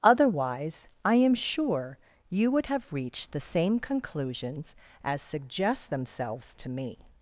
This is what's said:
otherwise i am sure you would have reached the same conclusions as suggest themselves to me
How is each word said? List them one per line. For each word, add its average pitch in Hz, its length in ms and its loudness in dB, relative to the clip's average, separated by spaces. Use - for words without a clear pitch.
otherwise 160 840 4
i 214 100 4
am 254 200 6
sure 143 600 -2
you 214 200 2
would 285 180 2
have 269 260 -4
reached 131 400 -6
the 143 80 -4
same 190 400 0
conclusions 147 960 -6
as 143 180 -4
suggest 185 720 -4
themselves 127 680 -6
to - 120 -12
me 127 300 -6